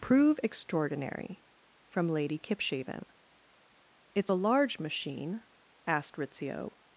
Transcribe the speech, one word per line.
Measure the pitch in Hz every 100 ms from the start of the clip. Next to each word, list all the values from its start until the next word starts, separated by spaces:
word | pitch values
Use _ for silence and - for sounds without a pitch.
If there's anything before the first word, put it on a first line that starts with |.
"Prove | - 262 294 302
extraordinary!" | 220 - - 165 147 143 135 - - 185 _ _ _ _
from | _ 190 170
Lady | 156 147 156
Kipshaven. | - 202 - 135 131 - - _ _ _ _ _ _ _ _ _ _
"It's | 202 196
a | 185
large | 202 262 277 -
machine?" | 160 - 151 127 147 220 - - _ _ -
asked | 151 - -
Rizzio. | 139 - 139 - - - _